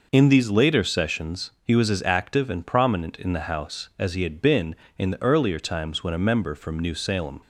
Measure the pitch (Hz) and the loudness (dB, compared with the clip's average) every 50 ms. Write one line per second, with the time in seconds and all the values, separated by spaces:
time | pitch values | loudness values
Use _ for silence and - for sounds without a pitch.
0 | _ _ - 135 139 143 139 135 120 110 101 107 135 160 156 123 90 - - 92 | _ _ 6 6 8 8 8 6 4 4 4 4 4 4 4 2 0 0 -2 -2
1 | 82 78 - - 80 80 87 90 - - _ _ _ - 117 117 117 107 104 92 | -2 -2 -4 -6 -6 -8 -8 -10 -12 -14 _ _ _ 2 2 4 4 2 0 0
2 | - 92 90 90 104 - - 139 135 123 101 87 82 - - 123 127 131 107 87 | 0 0 0 0 -2 -2 -2 -2 -2 -2 -6 -6 -6 0 2 2 2 2 0 -2
3 | 82 80 - - - 92 90 78 76 - 82 78 73 - - - - - _ - | -4 -8 -10 -6 -4 -2 -2 -2 -2 -4 -6 -6 -6 -8 -12 -14 -14 -16 _ -6
4 | 104 95 87 92 90 82 76 78 - 143 151 117 85 80 80 _ - - _ - | -4 -4 -2 -4 -4 -4 -4 0 2 2 2 2 -2 -6 -10 _ -18 -20 _ -4
5 | 98 95 90 - - 123 147 160 135 101 85 78 - - 90 82 78 78 76 - | -4 -4 -2 -2 0 0 2 2 2 0 -2 -4 -6 -6 -6 -4 -6 -6 -8 -6
6 | - 90 82 85 92 110 120 117 92 76 76 - - 82 80 80 85 87 78 - | -6 -4 -2 0 0 0 0 0 -2 -4 -8 -8 -8 -8 -6 -4 -4 -4 -4 -6
7 | - - 98 92 82 71 69 - _ | -4 -4 -4 -4 -4 -8 -10 -14 _